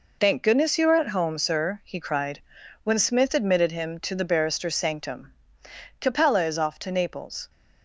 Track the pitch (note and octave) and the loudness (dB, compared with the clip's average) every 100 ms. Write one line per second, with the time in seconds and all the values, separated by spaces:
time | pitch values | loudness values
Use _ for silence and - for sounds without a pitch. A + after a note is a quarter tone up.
0 | _ _ G3+ F3+ G#3+ B3 D#4 - D#4+ E4 | _ _ 2 2 2 4 2 2 4 4
1 | C#4 G3 E3 D#3 - D#3+ E3 G#3 - F3+ | 2 -2 -2 -2 -2 0 -2 -6 -10 -10
2 | - D3 C#3+ C#3+ _ - - - G#3+ A3 | -4 -4 -4 -10 _ -20 -20 -8 -2 0
3 | - A#3+ C4 D4+ G3 F3+ E3+ E3 E3 E3 | 2 2 2 2 2 2 2 0 -6 -6
4 | - F#3 F3 E3 D#3 D3+ E3+ - E3 D3+ | -8 -6 0 2 2 -2 -4 -2 -4 -4
5 | D3 B2 C3+ _ _ _ - - - _ | -8 -10 -14 _ _ _ -20 -20 -20 _
6 | C4 A#3+ D4+ G#3+ D#3+ D#3 D#3 - F#3+ F#3 | -2 2 4 4 0 0 -2 -2 -4 -2
7 | F3 C#3 - - - _ _ _ | -2 -6 -12 -14 -16 _ _ _